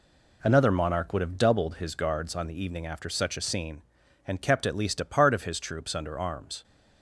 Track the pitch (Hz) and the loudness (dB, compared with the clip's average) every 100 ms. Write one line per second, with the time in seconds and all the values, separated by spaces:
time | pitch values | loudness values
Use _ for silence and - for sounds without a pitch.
0 | _ _ _ _ 113 135 127 92 87 85 | _ _ _ _ 6 6 6 4 2 0
1 | 82 98 87 90 117 110 80 - 85 - | 0 -2 -2 2 4 4 0 -4 -8 -2
2 | 80 78 80 87 82 80 95 87 82 78 | -2 -2 -4 -6 -6 -6 -6 -6 -8 -8
3 | - - 90 - - 101 80 76 _ _ | -6 -2 -2 -2 -4 -4 -4 -10 _ _
4 | _ _ - 95 - 135 98 82 104 - | _ _ -8 -4 0 2 2 -2 -2 -2
5 | 87 - 143 113 92 80 - 82 - 85 | -2 4 4 4 -2 -8 -8 -8 -6 -6
6 | 76 78 90 73 - - _ _ _ _ | -6 -4 -4 -6 -10 -16 _ _ _ _